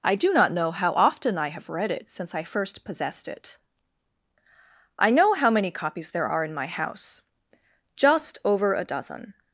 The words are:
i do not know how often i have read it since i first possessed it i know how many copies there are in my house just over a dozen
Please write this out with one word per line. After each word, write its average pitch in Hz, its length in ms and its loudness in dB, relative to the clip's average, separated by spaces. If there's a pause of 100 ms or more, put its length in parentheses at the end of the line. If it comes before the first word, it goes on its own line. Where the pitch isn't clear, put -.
i 190 120 2
do 359 180 2
not 208 180 4
know 165 200 0
how 175 220 0
often 214 440 2
i 151 120 -2
have 156 200 -14
read 180 240 -4
it - 180 -8
since - 240 -6
i 165 100 -6
first 190 400 -6
possessed - 440 -6
it - 300 -12 (1400)
i 208 120 4
know 370 240 6
how 285 160 2
many 202 200 2
copies 160 400 -8
there 165 180 -2
are 160 160 0
in 156 100 -8
my 143 120 -6
house - 560 -6 (760)
just - 500 4
over 202 260 2
a 185 120 -2
dozen - 500 -8 (200)